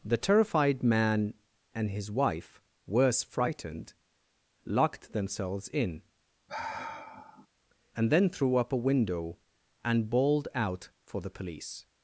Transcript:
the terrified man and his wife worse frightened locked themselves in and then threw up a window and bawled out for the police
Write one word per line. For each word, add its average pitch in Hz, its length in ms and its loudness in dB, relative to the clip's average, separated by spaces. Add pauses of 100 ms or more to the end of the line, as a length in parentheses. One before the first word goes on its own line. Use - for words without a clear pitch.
the 113 140 0
terrified 156 640 4
man 110 540 4 (400)
and 110 160 -2
his 101 180 -6
wife 104 500 -2 (280)
worse 123 340 2
frightened - 720 -6 (720)
locked 127 480 -2
themselves 98 560 -4
in 101 320 -2 (2000)
and 113 140 2
then 185 180 4
threw 131 260 0
up 123 180 2
a 120 120 -2
window 92 540 0 (460)
and 117 260 0
bawled 139 440 2
out 98 360 -2 (140)
for - 160 -8
the 90 120 -8
police - 540 -10 (180)